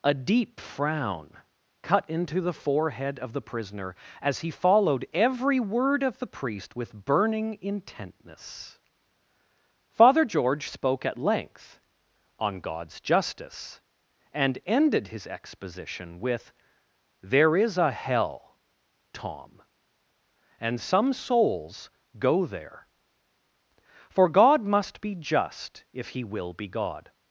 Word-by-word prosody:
A 145 +1 +4
deep 225 - 0
frown 135 - -4 0.5
cut - - +2
into 165 +2 -2
the 180 0 -2
forehead 140 -2 -2
of 125 -2 -9
the 140 - -4
prisoner 105 -5 -8 0.2
as 140 -1 -1
he 165 - -5
followed 180 -5 +3
every 255 - +2
word 250 +6 +1
of 265 -4 -1
the 250 - -6
priest 110 -7 -8
with 115 -4 -9
burning 220 +7 +1
intentness. 200 0 -11 1.1
Father 265 +8 +8
George 145 - 0
spoke 130 -1 -2
at - - -3
length - - -3 0.6
on 100 -4 -3
God's 80 0 -9
justice, - - -2 0.5
and 135 -3 +1
ended 240 - +3
his 110 -4 -11
exposition 90 -2 -11
with: 120 +2 -4 0.7
"There 145 - +5
is 210 0 +2
a 170 -5 +4
hell, 115 - -3 0.6
Tom. - - -12 1.0
And 115 +1 -3
some 210 +9 +3
souls 245 -2 0 0.3
go - - +2
there. - - -13 1.2
For 185 -2 +5
God 230 - +7
must 205 0 0
be 210 -1 -5
just 165 -6 -3
if - - -9
He 130 - -6
will 100 -5 -7
be 105 +5 -9
God." 90 - -6
150 Hz, 120 wpm, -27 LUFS, -, 1.2 s, Father